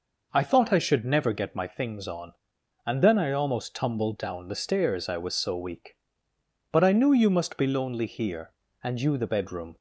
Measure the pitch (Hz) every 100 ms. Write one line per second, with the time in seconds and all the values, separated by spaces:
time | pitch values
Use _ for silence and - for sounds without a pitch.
0 | _ _ _ 143 - 262 233 180 - 135
1 | 117 147 135 104 98 98 92 - 120 104
2 | 92 85 85 _ _ _ _ _ - 131
3 | 185 220 147 139 143 120 - - 131 113
4 | 110 110 101 90 90 101 - 196 160 92
5 | 87 87 87 - - 90 87 87 - _
6 | _ _ _ _ _ _ _ - 185 208
7 | 285 262 220 180 165 - 135 135 131 120
8 | 113 - 110 82 80 _ _ _ 127 123
9 | 143 139 110 104 87 90 82 82